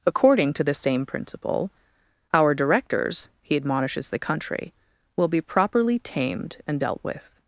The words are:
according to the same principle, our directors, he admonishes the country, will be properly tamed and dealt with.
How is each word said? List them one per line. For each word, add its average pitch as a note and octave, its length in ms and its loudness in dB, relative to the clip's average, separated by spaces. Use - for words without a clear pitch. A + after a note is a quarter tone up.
according F#3 480 4
to - 100 -2
the C#3+ 100 2
same C3+ 320 -2
principle, - 640 -4
our D#3 200 4
directors, C#3+ 760 0
he - 140 -2
admonishes C3+ 540 -2
the - 100 -4
country, - 540 -6
will F3 120 2
be D#3+ 140 0
properly A#3 580 2
tamed - 680 -4
and D3 140 -2
dealt B2+ 260 -4
with. - 280 -8